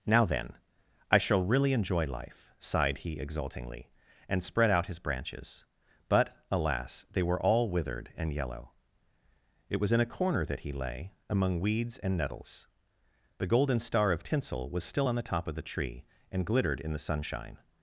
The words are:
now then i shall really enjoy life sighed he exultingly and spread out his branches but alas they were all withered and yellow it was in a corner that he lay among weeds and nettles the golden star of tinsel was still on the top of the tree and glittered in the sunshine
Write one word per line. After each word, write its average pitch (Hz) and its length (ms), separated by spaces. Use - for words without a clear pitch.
now 113 200
then 60 320
i 101 80
shall 98 240
really 135 300
enjoy 90 340
life 60 500
sighed 71 420
he 78 200
exultingly 65 720
and 92 160
spread 113 280
out 87 160
his 87 100
branches - 680
but 113 400
alas 73 640
they 95 100
were 87 180
all 110 300
withered 64 480
and 76 160
yellow 62 380
it 101 100
was 101 120
in 117 80
a 120 120
corner 170 320
that 76 180
he 71 100
lay 67 420
among 92 300
weeds 110 400
and 95 180
nettles - 500
the 95 100
golden 127 300
star 104 340
of 82 120
tinsel 69 480
was 87 120
still 139 240
on 120 120
the 117 60
top 85 260
of 78 60
the 78 80
tree 62 420
and 92 160
glittered 95 320
in 78 140
the 76 60
sunshine 58 600